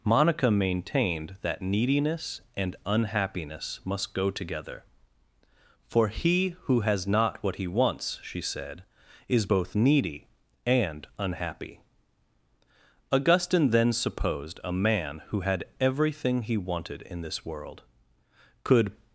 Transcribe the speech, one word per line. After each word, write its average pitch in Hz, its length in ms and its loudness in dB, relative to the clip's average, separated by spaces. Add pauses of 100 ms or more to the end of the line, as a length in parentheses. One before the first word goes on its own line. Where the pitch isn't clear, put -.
Monica 135 460 4
maintained 92 920 0
that 80 220 -4
neediness 135 800 -2 (140)
and 92 200 -2 (100)
unhappiness 98 960 -4
must 95 300 -6
go 95 180 0
together. 78 540 -8 (1000)
"For 113 200 4
he 175 540 0
who 123 200 2
has 104 240 0
not 104 380 0
what 95 140 -2
he 95 100 -4
wants," 98 560 -2
she - 180 -8
said, 76 440 -10 (420)
"is 117 180 2
both 95 320 0
needy 107 540 2 (380)
and 90 400 0 (120)
unhappy." 87 640 -6 (1300)
Augustine 160 600 4
then 117 220 6
supposed 80 680 -2
a 90 100 -4
man 90 560 0
who 104 120 -2
had 92 240 -2 (160)
everything 131 640 0
he 110 160 -2
wanted 90 420 -4
in 87 220 -8
this - 240 -8
world. 73 360 -10 (840)
Could 113 320 4 (180)